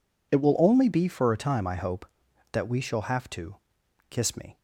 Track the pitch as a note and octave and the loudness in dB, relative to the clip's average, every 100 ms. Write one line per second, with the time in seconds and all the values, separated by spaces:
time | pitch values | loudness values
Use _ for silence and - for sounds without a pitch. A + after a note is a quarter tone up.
0 | _ _ _ C#3+ D3 C#3+ F3 B3+ C4 E3 | _ _ _ 2 4 4 6 6 4 2
1 | F3+ - B2 A2 C#3+ B2+ F#2 F2+ F#2 F#2 | -2 0 0 0 -2 -2 -2 -4 -4 -6
2 | - _ _ _ _ A2+ G2 B2 - A2+ | -10 _ _ _ _ -6 -2 -4 -2 -4
3 | G2+ B2+ - - E2 G2 _ _ _ _ | -2 -6 -6 -12 -12 -14 _ _ _ _
4 | _ - A2+ - - - | _ -4 -4 -4 -16 -20